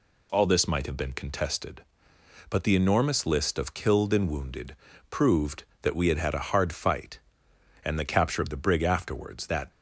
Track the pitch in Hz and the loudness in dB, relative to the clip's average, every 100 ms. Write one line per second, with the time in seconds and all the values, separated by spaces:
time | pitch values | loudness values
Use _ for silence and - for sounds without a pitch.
0 | _ _ _ 98 95 90 - 73 69 69 | _ _ _ 2 4 4 2 -2 -2 -4
1 | 67 64 69 - - - - - _ _ | -6 -6 -8 -4 -4 -4 -10 -16 _ _
2 | _ _ _ - - 98 104 95 92 104 | _ _ _ -20 -4 -2 2 4 4 4
3 | 143 139 - 76 76 - 69 - 110 104 | 2 -2 0 0 0 -4 -6 -2 2 4
4 | 104 104 92 73 65 64 60 - - - | 4 2 0 -2 -6 -10 -12 -16 -20 -20
5 | _ - 143 85 73 - - _ - 80 | _ 0 4 4 2 -6 -18 _ -2 2
6 | 87 78 80 73 - 101 90 - 92 71 | 2 2 0 -4 0 0 0 0 0 -2
7 | - - _ _ _ _ _ _ 78 78 | -6 -20 _ _ _ _ _ _ -4 -4
8 | 73 - 82 - - 69 98 82 85 90 | 0 0 2 -2 -4 -2 0 2 2 0
9 | - 67 - - - 80 69 _ | -4 -10 -10 -14 -6 -6 -6 _